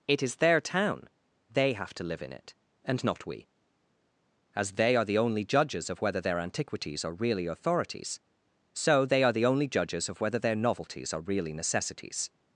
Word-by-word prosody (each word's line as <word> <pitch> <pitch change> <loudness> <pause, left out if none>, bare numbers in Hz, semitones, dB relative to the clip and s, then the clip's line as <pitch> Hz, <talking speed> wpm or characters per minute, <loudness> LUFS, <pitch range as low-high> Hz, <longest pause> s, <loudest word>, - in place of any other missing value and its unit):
It 145 0 +3
is 125 -2 -2
their 165 0 +7
town; 185 +6 -1 0.4
they 135 +3 +3
have 100 -6 -8
to - - -8
live 85 -2 -6
in - - -10
it, - - -17 0.3
and - - -2
not - - -1
we. - - -11 1.1
As 100 -1 -2
they 115 +5 +4
are 115 -2 +4
the 105 +1 +1
only 110 -2 +1
judges 140 +6 +2
of - - -7
whether 100 -3 0
their 90 -2 0
antiquities 80 -3 -5
are 80 - -5
really 105 -3 -1
authorities, 80 - -2 0.5
so 140 -4 +4
they 135 0 +4
are 125 -2 +6
the 115 +1 +2
only 135 +3 +3
judges 85 -8 -1
of - - -11
whether 110 +2 0
their 115 -2 +1
novelties 115 0 -2
are 80 - -4
really 85 -2 -3
necessities. 80 +2 -2
110 Hz, 185 wpm, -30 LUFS, 90-130 Hz, 1.1 s, their